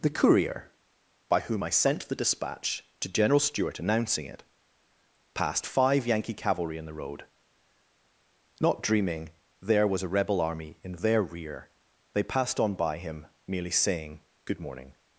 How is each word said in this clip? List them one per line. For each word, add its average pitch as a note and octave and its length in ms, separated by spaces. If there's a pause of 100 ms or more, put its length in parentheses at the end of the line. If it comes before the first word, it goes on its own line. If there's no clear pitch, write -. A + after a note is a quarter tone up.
The D3+ 80
courier C#3 600 (580)
by F#2 120
whom G#2+ 220
I E2 80
sent - 380
the - 80
dispatch - 720 (120)
to G2 80
General A2 300
Stuart D#2+ 400
announcing G#2 460
it - 180 (880)
passed D2+ 320
five C3 400
Yankee A2 280
cavalry F2 440
in D#2+ 80
the D#2 80
road. D2 320 (1400)
Not - 200
dreaming E2+ 500 (300)
there G#2 240
was F#2+ 160
a F#2 60
rebel G2 320
army D#2+ 440
in F2+ 100
their G#2+ 280
rear, D#2+ 500 (420)
they G#2 100
passed B2+ 380
on G2+ 140
by D#2+ 220
him, D#2+ 300 (180)
merely F2+ 240
saying D#2+ 520 (240)
"Good F#2 160
morning." C2 340 (240)